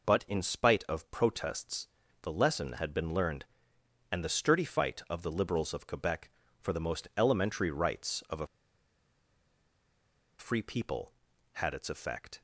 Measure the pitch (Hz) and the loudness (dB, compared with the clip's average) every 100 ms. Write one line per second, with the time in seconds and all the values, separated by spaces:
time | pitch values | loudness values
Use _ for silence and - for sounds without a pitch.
0 | - 107 - 101 - - 120 107 - 80 | 4 4 4 -2 -2 4 4 4 2 -4
1 | - - 117 - - - - - - _ | -6 2 2 2 -6 -6 -8 -8 -10 _
2 | _ _ - 80 143 - 69 60 80 80 | _ _ -8 2 2 2 -4 -4 -2 -2
3 | 80 85 85 71 - _ _ _ _ _ | 0 2 2 -2 -10 _ _ _ _ _
4 | _ 90 80 - - 165 165 - 67 - | _ -4 -2 0 4 2 2 0 0 -4
5 | - 85 82 82 90 85 78 73 - 73 | -6 -4 -2 0 2 2 0 -6 -8 -4
6 | 85 80 - _ _ _ - 82 82 80 | -2 -2 -8 _ _ _ -4 0 0 -2
7 | - - 120 107 101 - 90 71 82 60 | -4 2 4 4 0 0 -2 2 0 0
8 | - - - 78 76 _ _ _ _ _ | -6 -6 -6 -6 -6 _ _ _ _ _
9 | _ _ _ _ _ _ _ _ _ _ | _ _ _ _ _ _ _ _ _ _
10 | _ _ _ - - 117 - 123 - 62 | _ _ _ -20 -2 -2 -2 -6 -4 -6
11 | - _ _ _ _ - 80 67 - - | -6 _ _ _ _ -4 -2 -2 -8 -6
12 | - 57 - - | -6 -8 -12 -18